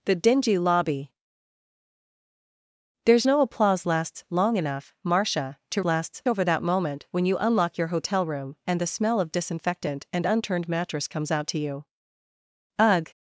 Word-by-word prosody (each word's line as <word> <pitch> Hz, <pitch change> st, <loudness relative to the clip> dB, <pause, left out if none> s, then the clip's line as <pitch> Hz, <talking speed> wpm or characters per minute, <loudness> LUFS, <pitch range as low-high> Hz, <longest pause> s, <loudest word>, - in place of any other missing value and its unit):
The 195 Hz, -, +3 dB
dingy 230 Hz, +3 st, +4 dB
lobby. 175 Hz, -6 st, +1 dB, 1.9 s
There's 235 Hz, +1 st, +7 dB
no 280 Hz, +2 st, +5 dB
applause 200 Hz, -9 st, +2 dB
lasts 165 Hz, -1 st, -2 dB
long 200 Hz, +6 st, +2 dB
enough, 140 Hz, -6 st, -4 dB
Marcia, 175 Hz, -7 st, 0 dB
to 200 Hz, -2 st, -1 dB
lasts 165 Hz, -1 st, -2 dB
over 200 Hz, -6 st, +1 dB
that 165 Hz, -3 st, +1 dB
moment 175 Hz, -5 st, -1 dB
when 180 Hz, 0 st, 0 dB
you 190 Hz, 0 st, +2 dB
unlock 210 Hz, -5 st, +1 dB
your 165 Hz, -1 st, -1 dB
hotel 180 Hz, +3 st, -1 dB
room 140 Hz, -3 st, -6 dB
and 175 Hz, -1 st, 0 dB
the 175 Hz, -, -1 dB
smell 220 Hz, +6 st, 0 dB
of 170 Hz, -4 st, -2 dB
disinfectant 170 Hz, -4 st, -4 dB
and 175 Hz, -1 st, -2 dB
unturned 185 Hz, -4 st, 0 dB
mattress 165 Hz, -3 st, -3 dB
comes 155 Hz, 0 st, -4 dB
out 150 Hz, +1 st, -1 dB
to 165 Hz, -, -1 dB
you." 145 Hz, 0 st, -5 dB, 0.9 s
"Ugh!" 195 Hz, -7 st, +4 dB
175 Hz, 155 wpm, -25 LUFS, 160-195 Hz, 1.9 s, There's